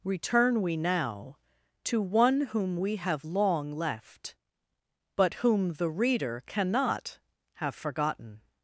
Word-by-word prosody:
Return 235 Hz, +5 st, +3 dB
we 170 Hz, -4 st, -1 dB
now 155 Hz, -, -2 dB, 0.5 s
to 230 Hz, -2 st, +1 dB
one 235 Hz, +8 st, +4 dB
whom 195 Hz, -9 st, -2 dB
we 200 Hz, +3 st, -1 dB
have 170 Hz, -7 st, -3 dB
long 165 Hz, -4 st, 0 dB
left, 150 Hz, -8 st, -6 dB, 0.8 s
but 190 Hz, -3 st, +4 dB
whom 200 Hz, -8 st, +2 dB
the 170 Hz, +2 st, -1 dB
reader 165 Hz, -, 0 dB
cannot 205 Hz, +7 st, -1 dB, 0.4 s
have -, -, -4 dB
forgotten. 115 Hz, -9 st, -4 dB
185 Hz, 120 wpm, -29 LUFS, 155-220 Hz, 0.8 s, one